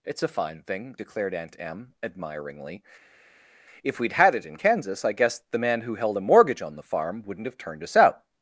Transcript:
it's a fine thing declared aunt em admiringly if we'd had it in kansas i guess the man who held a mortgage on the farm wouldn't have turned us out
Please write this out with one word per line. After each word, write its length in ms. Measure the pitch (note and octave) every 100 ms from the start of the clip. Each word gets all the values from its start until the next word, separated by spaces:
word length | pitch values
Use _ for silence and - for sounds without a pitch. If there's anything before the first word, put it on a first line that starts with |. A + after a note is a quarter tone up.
it's 200 | - C#3+
a 40 | D#3+
fine 360 | - D#2+ D#2+
thing 300 | - F#2+ C3 A2+
declared 360 | G#2+ A2 G2
aunt 220 | F2+ E2 -
em 340 | E2+ F2 B2 _
admiringly 840 | A2+ F#2 D#2+ D2+ C#2+ C#2+ C#2+ F#2+ _ - _ _ _ _ _ _ _ -
if 160 | C#3 C3+
we'd 140 | A#2
had 220 | - F#3
it 120 | A#2+ D#2+
in 100 |
kansas 520 | D2+ G3+ A3+ G#2 G2 A2+
i 80 |
guess 280 | G#2 A#2+ - _
the 60 | A#2
man 240 | A#2+ A#2
who 140 | A#2 G#2
held 220 | A2+ G2+
a 40 |
mortgage 400 | G2 G3+ F3+ A#2
on 140 | E2 D2+
the 80 |
farm 380 | - E2+ E2 G#2+ G2+
wouldn't 220 | F#2+ A2+
have 100 | -
turned 260 | - D#2
us 120 | E2 G#3
out 280 | G3 - _ _